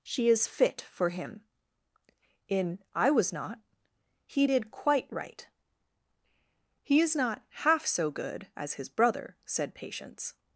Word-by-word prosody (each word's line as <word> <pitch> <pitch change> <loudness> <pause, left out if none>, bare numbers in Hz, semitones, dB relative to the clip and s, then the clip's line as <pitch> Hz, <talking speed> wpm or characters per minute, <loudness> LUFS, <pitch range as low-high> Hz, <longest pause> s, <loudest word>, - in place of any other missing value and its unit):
She 240 -3 -1
is 230 -1 +6
fit - - +2
for 175 -1 -1
him, 205 +5 -9 1.0
in 190 -2 -1
I 275 - +4
was 275 - +4
not. 230 +2 -7 0.7
He 280 -1 +2
did 255 -5 +1
quite 290 -3 +1
right." - - -9 1.3
"He 290 +1 +5
is 325 -1 +3
not 250 -7 -1
half 315 0 +3
so 160 -3 +2
good 195 +6 -7
as 145 -1 -4
his 135 - -8
brother," 235 0 +1
said - - -2
Patience. - - -8
230 Hz, 135 wpm, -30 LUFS, 190-280 Hz, 1.3 s, is